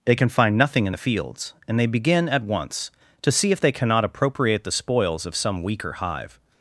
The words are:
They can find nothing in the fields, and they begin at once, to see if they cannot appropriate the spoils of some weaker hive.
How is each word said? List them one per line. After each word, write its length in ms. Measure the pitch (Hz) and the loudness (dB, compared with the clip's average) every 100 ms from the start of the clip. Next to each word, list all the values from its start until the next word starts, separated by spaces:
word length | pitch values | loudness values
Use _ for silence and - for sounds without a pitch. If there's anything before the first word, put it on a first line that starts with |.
They 100 | - | 2
can 140 | 120 123 | 4 4
find 280 | - 113 107 | 4 2 4
nothing 300 | 139 131 98 | 2 2 0
in 60 | |
the 60 | |
fields, 600 | 92 131 104 65 - - _ - | -2 -2 -2 -4 -10 -14 _ -4
and 120 | 113 | 0
they 80 | 117 | 0
begin 420 | 117 117 170 170 | 0 2 2 2
at 140 | 139 | -2
once, 480 | 104 101 69 - - _ _ _ | 0 -4 -4 -10 -12 _ _ _
to 80 | - | 0
see 200 | - 202 | 2 2
if 100 | 190 | 2
they 100 | 156 | 0
cannot 340 | - 117 113 | 2 2 2
appropriate 580 | 107 - 139 - 120 107 | 0 0 -2 0 0 0
the 80 | 98 | -2
spoils 540 | - - 123 92 80 | -6 0 2 2 -2
of 100 | 87 | -6
some 280 | - 110 92 | -4 -4 -2
weaker 300 | 90 110 87 | -4 -4 -8
hive. 460 | - 90 73 57 - _ _ | -6 -6 -6 -10 -18 _ _